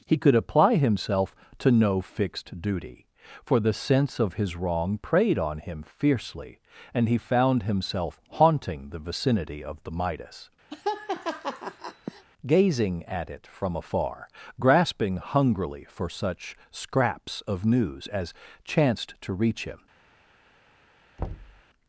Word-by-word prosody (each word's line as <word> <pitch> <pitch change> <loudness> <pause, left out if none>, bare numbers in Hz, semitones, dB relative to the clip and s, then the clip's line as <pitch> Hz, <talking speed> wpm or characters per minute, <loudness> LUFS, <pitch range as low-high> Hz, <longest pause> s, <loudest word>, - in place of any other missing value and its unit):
He 160 - +3
could 140 -6 +6
apply 150 +6 +5
himself 100 - +1 0.2
to 135 - +4
no 105 -5 +4
fixed 90 - -6
duty, 85 -10 -5 0.4
for - - +3
the 110 0 +2
sense 135 +5 +1
of 105 -7 +1
his 95 -3 -3
wrong 85 +2 -2
preyed 180 - +3
on 75 0 -3
him 75 -1 -10
fiercely, 140 - -2 0.3
and 115 -1 +2
he 120 +1 +3
found 125 +2 +2
himself 100 -3 -3
haunting 140 - +3
the 85 - -10
vicinity 85 - -2
of - - -11
the - - -11
Midas, 90 - -6 2.0
gazing 120 - +3
at - - -6
it - - -14
from 95 -3 -5
afar, 80 - -4 0.3
grasping 130 - +4
hungrily 95 - 0
for - - -6
such - - -6
scraps - - -2
of 100 0 -5
news 110 - +1
as - - -5 0.3
chanced - - +1
to 100 - -6
reach 110 +2 0
him. - - -12
105 Hz, 125 wpm, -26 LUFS, 90-130 Hz, 2.0 s, could